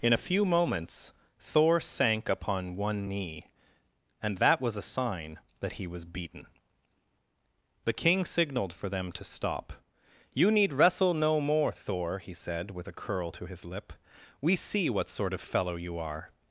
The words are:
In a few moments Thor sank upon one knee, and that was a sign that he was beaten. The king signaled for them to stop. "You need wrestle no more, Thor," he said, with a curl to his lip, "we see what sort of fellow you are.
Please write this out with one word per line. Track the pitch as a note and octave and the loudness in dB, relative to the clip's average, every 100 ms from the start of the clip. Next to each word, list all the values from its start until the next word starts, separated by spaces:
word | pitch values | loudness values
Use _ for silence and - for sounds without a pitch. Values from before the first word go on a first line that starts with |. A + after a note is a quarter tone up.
In | A#2 | 4
a | A#2 | 2
few | - F#3 G3 | 2 2 4
moments | E3+ E3+ F2+ E2 - - _ _ _ | 4 2 0 -4 -12 -16 _ _ _
Thor | - D#3 D#3+ E3+ | 2 6 6 4
sank | - - B2 A2 - | 0 2 4 4 0
upon | F#2+ - F#2+ F2+ F2+ | 0 0 0 -2 -2
one | G#2 G#2 G2 | 0 0 -2
knee, | G2 F2+ D#2 - _ _ _ _ _ _ _ | -4 -4 -8 -16 _ _ _ _ _ _ _
and | G#2+ F#2 | -4 2
that | B2+ D#3 | 4 4
was | B2 G#2 | 0 -2
a | |
sign | - - B2+ F2+ D#2 D#2 _ _ | -4 -2 -2 -2 -6 -12 _ _
that | - | -8
he | - F2+ | -4 -6
was | F2 | -6
beaten. | E2 E2+ E2+ - - _ _ _ _ _ _ _ _ _ _ _ _ _ | -8 -8 -8 -12 -18 _ _ _ _ _ _ _ _ _ _ _ _ _
The | - | -4
king | - E3 F#3 | 2 2 2
signaled | F3+ - D#3 C3 F#2+ | 0 0 0 0 -2
for | - G2 | -4 -4
them | F#2+ F#2 | -4 -4
to | - | -6
stop. | - - F2+ D2+ - - _ _ _ - _ | -8 -4 -4 -4 -8 -18 _ _ _ -20 _
"You | B2 F#3+ | 2 4
need | G#3+ G3 | 4 2
wrestle | C3+ F3 - F#3 | 4 4 4 2
no | D#3+ D#3 D#3 | 2 2 2
more, | C#3+ D#3 C#3+ | 2 2 0
Thor," | - - F#2 E2+ G2 | -2 -4 -2 0 -4
he | - | -6
said, | E2+ - E2+ F2 | -8 -4 -4 -4
with | F2+ E2+ | -8 -8
a | |
curl | - - G2 E2+ | -10 -4 -2 -2
to | - F2+ | -6 -10
his | F2+ | -8
lip, | E2+ F#2+ - - _ - - _ | -8 -10 -10 -20 _ -20 -20 _
"we | D#3 | 0
see | F#3+ - G#3 E3 | 2 2 0 2
what | G2+ F2+ | 0 0
sort | - F#2+ | -2 -2
of | F2+ | -2
fellow | - G#2+ F2+ E2+ | 0 0 0 -2
you | F2 E2+ | -4 -4
are. | D#2+ D#2 - _ _ | -4 -6 -10 _ _